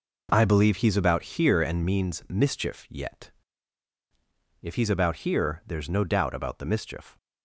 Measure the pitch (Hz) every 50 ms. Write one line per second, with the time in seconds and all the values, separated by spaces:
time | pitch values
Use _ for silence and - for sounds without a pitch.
0 | _ _ _ _ _ - - 107 113 95 104 101 104 107 101 - - 110 92 101
1 | 87 90 85 80 - - - - 170 143 101 82 80 69 85 85 82 90 98 98
2 | 95 92 82 - - - 90 98 135 143 - - - - - - - _ - 69
3 | 67 - - _ - - _ _ _ _ _ _ _ _ _ _ _ _ _ _
4 | _ _ _ _ _ _ _ _ _ _ _ _ - 85 - - 117 101 101 85
5 | 90 85 80 - - 175 185 127 82 76 76 - _ - 85 78 73 73 87 101
6 | 101 82 104 98 80 65 - 69 71 64 - _ 67 76 104 110 - - - -
7 | - - _ _ _ _ _ _